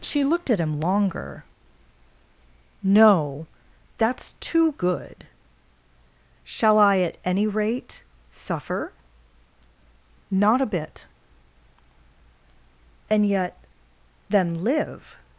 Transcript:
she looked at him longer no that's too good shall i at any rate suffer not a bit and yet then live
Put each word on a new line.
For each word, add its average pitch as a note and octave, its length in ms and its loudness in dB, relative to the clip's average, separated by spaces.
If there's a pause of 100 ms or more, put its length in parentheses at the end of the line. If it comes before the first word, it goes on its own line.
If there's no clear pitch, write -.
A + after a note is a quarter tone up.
she - 220 -2
looked D#4 260 0
at G#3 100 2
him D#3 200 -2
longer E3+ 640 -2 (1400)
no F#3 640 4 (500)
that's A#3+ 360 -4
too E4 440 0
good - 500 -6 (1160)
shall G#3+ 340 2
i G3+ 220 4
at F3 240 -2
any F#3 220 0
rate G#3+ 580 -4 (260)
suffer F#3 640 -8 (1400)
not G#3 320 2
a C4 40 0
bit E3+ 400 -8 (2000)
and G#3+ 160 4
yet F#3+ 400 -2 (640)
then E3+ 340 0
live G3+ 560 -4 (180)